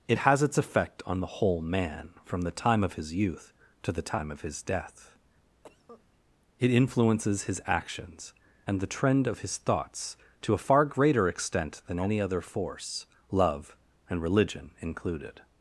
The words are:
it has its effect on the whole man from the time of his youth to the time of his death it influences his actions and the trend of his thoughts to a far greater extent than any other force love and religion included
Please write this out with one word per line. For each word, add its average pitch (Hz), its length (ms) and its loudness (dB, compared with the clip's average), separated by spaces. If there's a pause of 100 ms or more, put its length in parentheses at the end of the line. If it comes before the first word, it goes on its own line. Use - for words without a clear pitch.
it 113 120 4
has 139 240 4
its 147 160 2
effect - 480 -2
on 92 140 -2
the - 200 -8
whole 90 220 2
man 82 520 -4 (100)
from 90 180 -4
the 87 100 -4
time 113 320 2
of 90 100 -2
his 80 200 -8
youth 92 380 -4 (300)
to 101 100 -2
the 82 100 -4
time 76 300 -6
of 73 80 -12
his 76 220 -10
death - 560 -8 (1400)
it 127 140 2
influences 113 720 4
his 92 240 -6
actions - 680 -6 (320)
and 101 160 -2
the 95 60 -2
trend 135 400 2
of 107 140 -4
his - 180 -8
thoughts - 580 -4 (240)
to 110 140 2
a 92 100 -4
far 143 220 6
greater 131 420 4
extent - 580 -4
than 87 120 -4
any 104 200 0
other 92 220 -2
force - 640 -8 (240)
love 82 480 2 (320)
and 87 140 -2
religion 87 560 0
included 82 600 -8 (200)